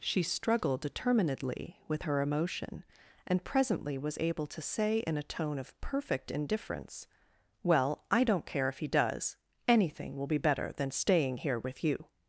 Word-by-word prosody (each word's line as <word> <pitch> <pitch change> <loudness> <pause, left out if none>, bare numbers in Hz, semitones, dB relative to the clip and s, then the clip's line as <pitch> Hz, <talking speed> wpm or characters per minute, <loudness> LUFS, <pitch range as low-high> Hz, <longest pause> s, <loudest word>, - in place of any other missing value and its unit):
She 185 - +2
struggled 175 - +1
determinedly 155 - -1
with 155 -1 -2
her 145 -3 +1
emotion, 150 +5 -2 0.4
and 180 -1 +2
presently 250 - +1
was 150 +2 -3
able 165 -2 -1
to 160 - -9
say 215 +7 +1
in 160 -8 -1
a 150 - -3
tone 150 -2 -3
of 130 - -9
perfect 275 - -3
indifference: 180 +10 -4 0.6
"Well, 150 -5 +3
I 240 +3 +6
don't 205 -9 +2
care 135 -2 0
if 135 - -9
he 150 - -3
does; - - +1 0.3
anything 200 -12 +3
will 140 0 -4
be 155 - +2
better 150 -3 +1
than 140 -1 -2
staying 140 - +3
here 125 -4 -1
with 130 +6 -7
you." 150 -3 +1
155 Hz, 165 wpm, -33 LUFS, 140-185 Hz, 0.6 s, I